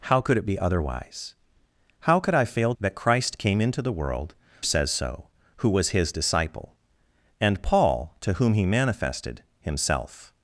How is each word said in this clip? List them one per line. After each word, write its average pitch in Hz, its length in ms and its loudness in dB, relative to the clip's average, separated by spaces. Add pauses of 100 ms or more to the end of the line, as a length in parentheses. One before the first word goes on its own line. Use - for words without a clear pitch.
How 131 200 2
could 127 160 2
it 104 80 -2
be 98 140 -2
otherwise? 78 760 -4 (640)
How 165 180 4
could 185 140 0
I 135 120 4
fail 117 360 0
that 98 140 -2
Christ - 440 0
came 104 220 2
into 123 220 0
the 123 100 -4
world 71 420 -4 (280)
says 73 280 0
so, - 380 -6 (300)
who 117 120 2
was 95 200 2
his 87 220 0
disciple, - 640 -4 (680)
and 101 220 2
Paul, 80 600 2
to 98 120 -2
whom 117 200 4
he 104 120 2
manifested 95 760 -2 (180)
Himself? - 760 -4 (100)